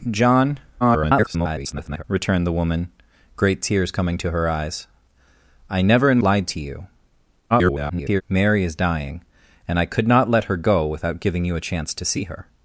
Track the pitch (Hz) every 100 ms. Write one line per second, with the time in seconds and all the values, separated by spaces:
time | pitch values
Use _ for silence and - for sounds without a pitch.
0 | 123 104 120 127 139 143 - - 120 -
1 | 78 139 - 82 82 78 - - - -
2 | - 98 - 92 87 85 82 82 87 _
3 | _ _ _ - 98 95 - 101 90 -
4 | 90 87 90 85 82 78 78 - - _
5 | _ _ _ _ _ _ - 95 95 120
6 | 139 123 98 101 90 80 71 76 92 _
7 | _ _ _ _ _ 120 90 73 73 87
8 | 69 98 - 95 104 104 90 76 90 80
9 | 69 82 - _ _ _ - 87 85 -
10 | 110 120 117 113 - 90 95 95 78 76
11 | 85 82 101 87 87 82 - 87 78 -
12 | - 90 92 - - _